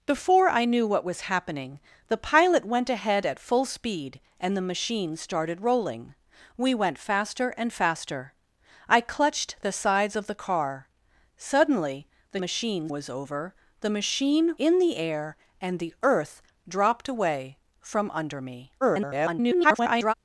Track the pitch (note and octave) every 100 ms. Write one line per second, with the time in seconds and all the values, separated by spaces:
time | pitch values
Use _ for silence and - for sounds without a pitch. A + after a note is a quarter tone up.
0 | - C#4 - F#4 F#4 A#3 A#3 A#3+ A3 G3+
1 | F3+ E3+ - F#3 - D3 C3 C#3 _ _
2 | _ A3 - D#4 F4+ E4 G3 A#3+ B3 A3+
3 | G#3 G3+ F3+ C3+ - B3 C4+ - A#3 F3+
4 | C#3 B2+ _ _ F3+ G3 F#3 F3+ - A3+
5 | F3 D#3+ - F3 D#3+ E3+ A3+ B3 F3+ A2+
6 | B2+ - _ _ - - B3+ A#3+ F#3+ C#3
7 | - G3+ G#3 - B3+ - A#3 - F3 D#3+
8 | - C#3+ C3+ _ _ _ _ - - A#3
9 | A#3 - D4 D4 - - G3 - G#3 G3
10 | G#3 D3 G3+ - - F3 C#3 C3+ - _
11 | _ _ _ _ - C#4 D4+ A#3+ D3 C3+
12 | - _ _ G3 F3+ - A#3 F#3+ D#3 C#3+
13 | C#3+ B2+ C#3+ D3 F3 _ _ _ G#3+ G#3
14 | G3+ - C#4 D4+ E4 D#4+ D4 F4+ F4 -
15 | E3 D3+ D3+ - _ _ F#3 F3+ E3+ _
16 | B3+ G#3 D3 - _ _ - F3+ G#3 A#3
17 | - A#3+ F3+ C#3+ C3 C3+ _ _ - A3
18 | G#3 D#3+ D#3 C#3 C3 B2 B2+ _ C4 F#3+
19 | C#3+ D#3+ D#3+ E3+ A#3+ F4+ D#4 D4+ A#3 A#3
20 | A3 A3+